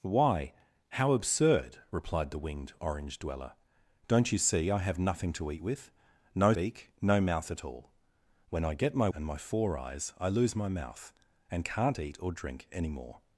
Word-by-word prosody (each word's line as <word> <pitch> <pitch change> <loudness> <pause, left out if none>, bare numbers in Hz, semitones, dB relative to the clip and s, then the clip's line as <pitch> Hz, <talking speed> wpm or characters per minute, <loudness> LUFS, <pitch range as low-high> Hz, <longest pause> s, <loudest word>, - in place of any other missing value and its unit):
"Why, - - +3 0.4
how 135 +1 +3
absurd," 130 - +4
replied 75 -3 -3
the 75 - -6
winged 75 -3 -8
Orange 75 -3 -5
dweller, 65 -1 -8 0.5
"don't 120 +1 +5
you 105 - +3
see 90 -2 +4
I 100 - +3
have 95 -2 -1
nothing 90 -2 0
to 75 -2 -5
eat 80 +2 -7
with? 130 +7 -5 0.4
No 100 +3 +7
beak, 110 +1 -2
no 100 0 +5
mouth 85 -4 0
at - - -6
all. - - -12 0.6
When 80 -1 -1
I 80 -1 -1
get - - +1
my - - +4
and 75 0 -7
my 75 -1 -5
four 100 +2 -1
eyes, 65 +3 -6
I 90 +1 -1
lose 120 +2 +3
my 105 -2 -1
mouth, 85 -9 -7 0.4
and 85 -1 -3
can't 125 +9 +1
eat 75 -2 -6
or 90 0 -3
drink 70 -6 -9
any 85 -3 -3
more." 65 -5 -10
85 Hz, 190 wpm, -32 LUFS, 75-100 Hz, 0.6 s, No